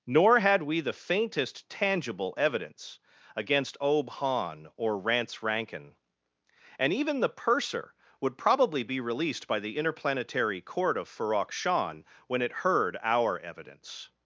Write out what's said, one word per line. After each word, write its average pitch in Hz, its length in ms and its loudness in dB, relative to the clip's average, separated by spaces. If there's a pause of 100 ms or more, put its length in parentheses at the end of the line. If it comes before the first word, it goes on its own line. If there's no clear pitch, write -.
Nor 185 340 8
had 196 240 4
we 156 160 -2
the 131 140 -2
faintest - 760 -2
tangible 120 680 -2
evidence 117 640 -2 (360)
against 135 460 -2
Ob 143 280 2
Hahn 90 680 -2
or 110 220 0
Rance 113 440 -2
Rankin. 107 540 -4 (800)
And 247 160 0
even 285 260 0
the 196 100 2
purser - 640 -2 (260)
would 131 180 -2
probably 208 460 4
be 131 160 -4
released 127 480 -2
by 107 120 0
the 104 180 -6
Interplanetary 131 840 -2
Court 180 340 -2
of 92 140 -4
Ferrok 107 420 0
Shahn 95 540 -2 (220)
when 127 140 0
it - 100 -2
heard 117 500 0
our 113 380 2
evidence. 78 680 -14 (160)